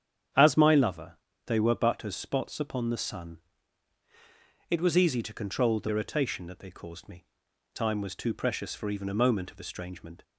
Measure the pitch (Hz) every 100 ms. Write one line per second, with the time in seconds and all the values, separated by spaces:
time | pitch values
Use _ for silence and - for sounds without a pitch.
0 | _ _ _ - 147 156 156 156 113 85
1 | 82 - _ _ - 113 110 120 117 -
2 | 107 - - 135 - - 143 131 117 117
3 | - 95 85 82 _ _ _ _ _ _
4 | _ _ - _ _ _ _ 170 170 151
5 | 180 127 107 - 101 - 120 110 110 107
6 | 101 151 135 - 87 90 95 - 85 82
7 | - 85 _ _ _ _ _ - 113 107
8 | 98 - 120 107 127 - 98 - 104 101
9 | 98 101 127 107 90 - - - 90 90
10 | 85 85 _